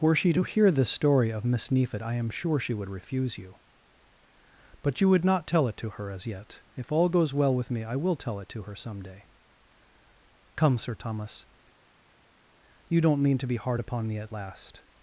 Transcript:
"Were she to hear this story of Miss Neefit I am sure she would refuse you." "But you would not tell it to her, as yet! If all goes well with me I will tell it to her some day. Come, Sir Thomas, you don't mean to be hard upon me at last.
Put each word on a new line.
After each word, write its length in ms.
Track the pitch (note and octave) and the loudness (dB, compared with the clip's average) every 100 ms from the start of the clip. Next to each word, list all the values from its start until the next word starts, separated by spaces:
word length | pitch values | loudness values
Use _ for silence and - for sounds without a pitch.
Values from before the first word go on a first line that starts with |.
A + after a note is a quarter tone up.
"Were 140 | D#3 | 4
she 180 | D#3 F3+ | 4 4
to 80 | E3 | 2
hear 300 | F3 G#3+ G#3 | 2 4 6
this 180 | C#3 B2+ | 6 2
story 400 | - D3 C#3 A2+ | 2 4 4 4
of 160 | A2 | 0
Miss 240 | A#2 B2 - | 0 0 2
Neefit 320 | C3 B2+ G#2+ | 2 2 -2
I 140 | A2+ | -4
am 160 | A#2+ A#2 | -2 -4
sure 260 | - E3+ D3 | -4 -2 -2
she 160 | - | -2
would 160 | A2 G2 | -4 -4
refuse 480 | F#2+ - C3 B2+ - | -8 -4 -2 -2 -4
you." 200 | F#2 F#2+ _ _ _ _ _ _ _ _ _ _ - - | -14 -18 _ _ _ _ _ _ _ _ _ _ -20 -4
"But 180 | C#3+ C3+ | -4 2
you 80 | G3 | 4
would 140 | F#3 | 4
not 220 | F#3 F#3+ | 4 0
tell 220 | - E3+ B2+ | 2 2 2
it 100 | - | -2
to 140 | A2 | -8
her, 180 | - G2+ | -8 -8
as 160 | F#2+ | -8
yet! 380 | A2 F#2+ G#2+ - _ | -8 -10 -12 -20 _
If 160 | - B2 | -12 -2
all 160 | D3+ F3 | 2 4
goes 280 | F3 D#3 | 4 2
well 200 | C#3 C#3 | 2 2
with 140 | B2+ A#2+ | 2 0
me 140 | A#2+ | -4
I 120 | A2 | -4
will 200 | B2+ F3+ | -2 -2
tell 240 | D#3+ - G2+ | -2 -4 -6
it 100 | F#2+ | -8
to 140 | A2+ | -10
her 120 | G2+ | -10
some 280 | G2 A#2 G2+ | -12 -10 -10
day. 220 | F#2 F#2+ - _ _ _ _ _ _ _ _ _ _ _ _ | -12 -16 -20 _ _ _ _ _ _ _ _ _ _ _ _
Come, 240 | - D#3 B2 | 0 2 2
Sir 160 | - | -4
Thomas, 500 | A2 A#2 A2 G#2+ - - _ _ _ _ _ _ _ _ _ _ _ _ _ _ | -8 -8 -8 -8 -14 -20 _ _ _ _ _ _ _ _ _ _ _ _ _ _
you 100 | E3 | 2
don't 220 | D#3+ C#3+ | 4 4
mean 160 | C#3+ C3 | 2 2
to 100 | B2 | 0
be 80 | A#2 | -4
hard 240 | B2+ A#2+ | -2 -4
upon 300 | A2+ A#2+ A2 | -4 -6 -4
me 100 | G#2+ | -6
at 160 | G#2+ | -8
last. 480 | G#2+ F#2+ - - - _ _ | -10 -10 -12 -18 -20 _ _